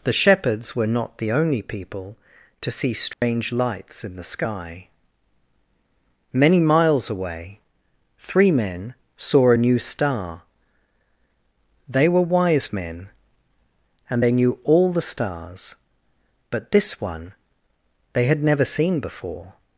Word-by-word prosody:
The -, -, 0 dB
shepherds 180 Hz, -, +3 dB
were 115 Hz, -3 st, 0 dB
not 115 Hz, +1 st, -3 dB
the 110 Hz, -1 st, -3 dB
only 145 Hz, -2 st, +1 dB
people 100 Hz, 0 st, -11 dB, 0.4 s
to -, -, -4 dB
see -, -, -2 dB
strange 115 Hz, -1 st, -2 dB
lights 120 Hz, -6 st, -4 dB
in 100 Hz, -5 st, -10 dB
the 90 Hz, -, -12 dB
sky. 90 Hz, -2 st, -7 dB, 1.5 s
Many 150 Hz, +8 st, +5 dB
miles 155 Hz, -4 st, +3 dB
away, 95 Hz, -1 st, -8 dB, 0.6 s
three 190 Hz, +1 st, +3 dB
men 110 Hz, -, -3 dB, 0.2 s
saw 130 Hz, -4 st, +4 dB
a 120 Hz, -, +6 dB
new 120 Hz, +1 st, +3 dB
star. 100 Hz, -, -3 dB, 1.5 s
They 135 Hz, +6 st, +3 dB
were 180 Hz, +1 st, +4 dB
Wise 175 Hz, -7 st, +1 dB
Men, 90 Hz, -1 st, -8 dB, 1.0 s
and 120 Hz, -1 st, 0 dB
they 120 Hz, 0 st, +3 dB
knew 125 Hz, 0 st, +2 dB
all 180 Hz, +4 st, +4 dB
the 170 Hz, -1 st, -1 dB
stars, 90 Hz, -, -7 dB, 0.7 s
but -, -, -7 dB
this 205 Hz, +1 st, +2 dB
one 90 Hz, -2 st, -9 dB, 0.8 s
they 120 Hz, 0 st, +2 dB
had 155 Hz, +1 st, +1 dB
never 150 Hz, -2 st, +3 dB
seen 160 Hz, +4 st, +1 dB
before. -, -, -11 dB
120 Hz, 125 wpm, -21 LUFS, 95-150 Hz, 1.5 s, a